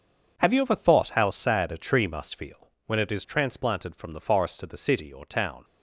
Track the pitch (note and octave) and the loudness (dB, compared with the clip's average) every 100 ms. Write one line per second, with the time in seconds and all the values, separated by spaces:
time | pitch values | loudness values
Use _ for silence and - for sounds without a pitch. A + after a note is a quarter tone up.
0 | _ _ _ _ F3 C4 C4+ A3 - D3+ | _ _ _ _ 2 4 2 2 6 6
1 | - - G2+ - - G#2+ E2 E2 - C3 | 4 2 2 2 0 2 0 -4 0 0
2 | G2 D#2 - - D2 - _ _ - A2 | 2 -4 -8 -10 -12 -16 _ _ -4 -2
3 | G#2 G2+ - D3+ C3+ - A#2+ G2 F2+ - | 0 -4 -4 -2 -2 -2 -2 -2 -6 -10
4 | E2 D#2 - G#2 E2+ - - - - C3 | -12 -10 2 2 2 -4 -10 -4 0 0
5 | D2 C2+ D2 A#2+ F#2 B1+ - _ | -2 -16 -6 -4 -4 -6 -20 _